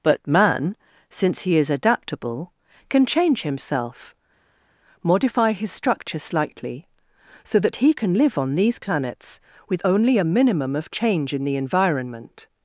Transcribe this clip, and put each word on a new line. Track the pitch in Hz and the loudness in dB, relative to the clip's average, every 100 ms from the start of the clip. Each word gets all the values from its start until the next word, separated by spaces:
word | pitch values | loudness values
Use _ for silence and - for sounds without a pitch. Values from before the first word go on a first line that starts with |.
"But | 156 - | 2 0
man, | - 160 202 127 147 214 _ _ _ | 2 4 4 2 -4 -6 _ _ _
since | - 185 - | -2 -2 0
he | 185 160 | 0 2
is | 143 | 2
adaptable, | 143 220 240 - 151 120 117 175 _ _ _ _ | 0 2 0 -4 -8 -6 -8 -10 _ _ _ _
can | 269 | 2
change | 262 311 349 269 | 2 2 2 0
himself, | 147 139 - 139 120 - - _ _ _ _ _ _ _ _ _ | -2 -6 -4 -4 -4 -10 -20 _ _ _ _ _ _ _ _ _
modify | 165 185 254 - 226 | 0 2 2 2 0
his | 190 202 | 0 -6
structure | - - 220 - 156 | -4 -2 -2 -4 -8
slightly, | - 160 151 - 123 123 _ _ _ _ _ - | -4 -2 -2 -6 -10 -10 _ _ _ _ _ -20
so | - 208 | -2 0
that | 185 - | 0 2
he | 277 | 2
can | 302 202 | 2 0
live | 185 285 - | 2 2 0
on | 131 | -2
these | 147 214 - | 0 0 -2
planets | - 160 127 - - - _ - _ | -4 -4 -4 -8 -18 -20 _ -20 _
with | 180 | -2
only | 185 196 233 240 | 0 2 2 2
a | |
minimum | 165 202 262 180 135 143 | 2 2 2 2 -2 -4
of | - | -6
change | - 233 180 139 | -4 0 0 -2
in | 139 | -4
the | 139 139 | -2 -4
environment." | 135 180 190 143 123 117 - - - _ | -2 0 0 0 -4 -12 -16 -20 -20 _